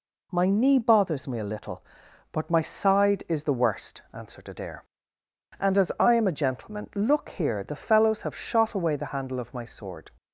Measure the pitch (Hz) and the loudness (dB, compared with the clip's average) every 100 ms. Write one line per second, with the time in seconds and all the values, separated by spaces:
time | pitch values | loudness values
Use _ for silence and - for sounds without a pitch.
0 | _ _ _ 175 185 202 262 269 226 220 | _ _ _ 0 2 4 4 4 4 4
1 | 190 143 - 120 101 107 - 90 _ - | 4 -2 -2 -4 -4 -6 -8 -10 _ -20
2 | - - _ 156 - 165 160 - 196 196 | -20 -20 _ -8 0 0 0 0 2 4
3 | 202 196 - 156 - 123 120 98 - - | 2 0 -2 -2 0 2 2 0 -6 -8
4 | _ 117 113 - - 92 92 80 _ _ | _ -14 -10 -10 -10 -8 -8 -10 _ _
5 | _ _ _ _ _ - 202 190 180 - | _ _ _ _ _ -4 0 2 0 2
6 | 196 233 214 151 135 127 - 107 104 104 | 4 4 2 0 -2 -2 -10 -10 -8 -2
7 | 107 294 - - 147 104 98 - - 220 | 2 0 0 -4 -2 -2 -4 -10 2 4
8 | 220 214 156 - - 233 226 196 170 147 | 4 0 -6 -6 -2 0 0 0 -2 -2
9 | 139 139 131 127 120 127 117 - 98 85 | -4 -6 -4 -6 -6 -8 -8 -8 -8 -10
10 | - _ _ | -14 _ _